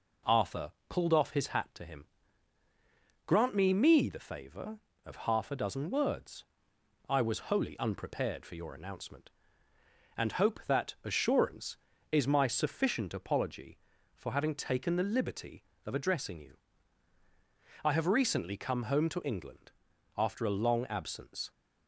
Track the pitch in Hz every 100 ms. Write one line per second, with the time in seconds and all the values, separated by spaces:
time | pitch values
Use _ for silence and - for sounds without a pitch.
0 | _ _ - 113 104 - 78 _ _ -
1 | 170 156 143 147 - 123 - - 82 76
2 | 73 _ _ _ _ _ _ _ _ _
3 | _ _ - 190 247 202 190 190 294 320
4 | 104 78 - 78 67 73 - 220 _ _
5 | - - - 110 - 139 101 135 156 269
6 | 247 76 - - - _ _ _ _ _
7 | - 139 113 107 - 208 87 - 117 98
8 | 87 - 127 76 - 85 82 71 92 95
9 | - 65 - _ _ _ _ _ _ _
10 | _ - 113 - 214 214 - 131 - -
11 | 110 - - 269 - - - - _ _
12 | _ 156 127 143 135 - 147 - 269 -
13 | 92 98 - 143 92 - 69 - _ _
14 | _ _ 117 131 151 143 - 131 170 175
15 | 196 240 190 - - 85 _ _ - 135
16 | 156 170 - 82 69 - _ _ _ _
17 | _ _ _ _ _ _ _ - 151 147
18 | 160 233 262 123 87 101 - 123 110 143
19 | 160 - 147 98 71 65 - _ _ _
20 | _ - 110 - 113 101 117 120 123 98
21 | 82 - 60 - - _ _ _